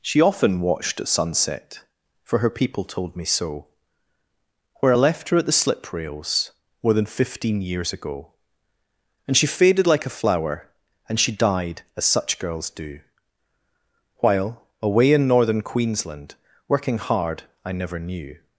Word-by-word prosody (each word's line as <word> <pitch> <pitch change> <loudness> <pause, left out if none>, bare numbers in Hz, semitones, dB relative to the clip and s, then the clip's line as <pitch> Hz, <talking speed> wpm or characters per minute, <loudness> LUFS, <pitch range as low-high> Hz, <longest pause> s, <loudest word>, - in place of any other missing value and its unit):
she 150 - +1
often 155 - +4
watched 90 0 -1
at - - -6
sunset 80 -2 0 0.4
For - - -1
her - - +2
people - - -3
told 90 -2 -8
me 85 - -8
so 75 -3 -1 1.1
Where 130 -2 +5
I - - +5
left 145 +6 +2
her 175 - +2
at 170 - +3
the 155 - -2
slip 155 - +2
rails 75 -3 -2 0.3
More 115 -1 +3
than 110 -1 +1
fifteen 115 -3 -2
years 90 -3 -4
ago. 70 0 -10 1.0
And 135 - +1
she 150 - +7
faded 185 +5 +4
like 155 -4 +3
a 130 - -7
flower, - - -2 0.4
And 110 +1 -1
she 120 - +4
died, 95 -6 -1
as - - +1
such - - +2
girls 85 -2 -6
do, 75 -3 -12 1.2
While, 100 +4 0 0.2
away 115 +6 +4
in 145 -3 +4
Northern 115 -3 +4
Queensland, 105 -11 -4 0.3
Working 140 -4 0
hard, 85 -5 -3 0.2
I 90 - -6
never 90 -2 -6
knew. 85 -4 -10
105 Hz, 150 wpm, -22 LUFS, 85-125 Hz, 1.2 s, she